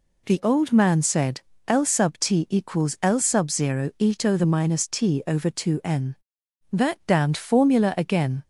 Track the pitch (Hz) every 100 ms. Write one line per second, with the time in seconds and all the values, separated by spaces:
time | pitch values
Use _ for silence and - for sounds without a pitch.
0 | _ _ - 185 214 277 302 226 196 165
1 | 151 165 135 139 _ - - 247 285 -
2 | 180 - - 185 160 202 - 165 156 -
3 | 185 247 - 220 151 - 143 135 135 _
4 | 214 208 214 196 170 160 160 160 - -
5 | 214 139 - 156 170 - 175 151 180 147
6 | 131 131 _ _ _ _ _ 190 269 -
7 | - 170 147 151 - 240 277 247 202 180
8 | 170 185 139 131